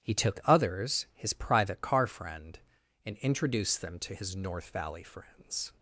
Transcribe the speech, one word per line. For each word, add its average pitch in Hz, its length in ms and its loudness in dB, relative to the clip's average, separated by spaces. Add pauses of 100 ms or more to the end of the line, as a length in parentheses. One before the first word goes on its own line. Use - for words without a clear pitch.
He 113 120 -2
took - 320 2
others 120 680 4
his - 200 -4
private - 500 2
car 131 240 2
friend 80 520 -12 (480)
and 107 120 -8
introduced 131 640 0
them 87 180 -8
to - 140 -8
his 92 240 -6
North 90 340 -6
Valley 80 340 -6
friends. - 680 -10 (100)